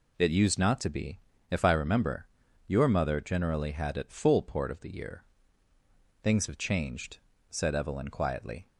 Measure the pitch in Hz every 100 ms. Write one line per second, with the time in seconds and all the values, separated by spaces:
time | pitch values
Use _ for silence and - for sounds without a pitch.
0 | _ - 87 87 104 - 95 131 - 76
1 | - - _ _ _ 87 90 80 73 113
2 | 85 - - _ _ _ - 98 143 95
3 | 76 76 - 90 85 78 76 73 76 69
4 | - - 151 131 - - 67 - - -
5 | - - _ _ _ _ _ _ _ _
6 | _ _ 107 107 - 73 - 98 69 60
7 | - - _ _ _ - 82 73 73 67
8 | 69 - 71 64 - 57 -